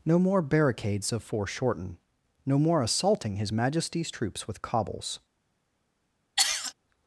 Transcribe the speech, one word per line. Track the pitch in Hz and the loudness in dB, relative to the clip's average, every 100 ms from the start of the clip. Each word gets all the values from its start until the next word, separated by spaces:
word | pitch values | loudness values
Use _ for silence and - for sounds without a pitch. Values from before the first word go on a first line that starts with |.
No | 160 170 | 4 4
more | 185 196 | 4 2
barricades | 143 156 147 - 104 101 - | 4 4 4 2 -2 -2 -2
of | 113 | -4
foreshorten | - 113 98 - 127 95 92 87 _ _ _ _ 139 | -2 -2 -2 -2 -2 -2 -6 -12 _ _ _ _ 0
no | 139 | 2
more | 156 165 | 4 2
assaulting | 120 - 185 214 113 101 | 2 0 0 0 0 -4
his | 104 | -2
Majesty's | 110 127 160 - 170 160 | 0 0 0 -4 -6 -6
troops | - 107 - - | -4 -6 -6 -12
with | - | -10
cobbles. | - 117 101 - - - _ _ _ _ _ _ _ _ _ _ _ - - - - - _ _ | -4 -2 -2 -8 -10 -12 _ _ _ _ _ _ _ _ _ _ _ 0 0 -2 -8 -14 _ _